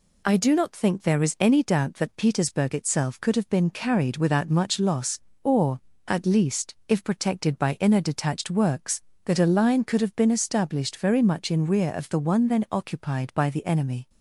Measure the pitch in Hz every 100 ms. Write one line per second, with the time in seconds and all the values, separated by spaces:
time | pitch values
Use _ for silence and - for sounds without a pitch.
0 | _ _ 202 202 247 302 339 - 208 185
1 | - 151 156 - 214 285 - 160 139 -
2 | 160 - 226 220 170 - 139 147 - 165
3 | 131 - - 226 202 190 175 - 240 233
4 | 127 151 160 147 151 160 196 - 196 143
5 | 127 - - _ 269 262 147 131 - -
6 | - 185 185 208 151 - - - - 220
7 | - 196 196 185 160 143 139 147 202 208
8 | 160 147 151 143 - 180 202 131 - -
9 | - _ - 175 170 185 226 254 233 220
10 | 214 - 226 233 - 226 170 147 135 -
11 | 185 240 220 160 - 165 156 202 165 -
12 | - 165 147 214 240 233 208 - - 160
13 | - 135 131 - 143 147 180 160 135 123
14 | 131 _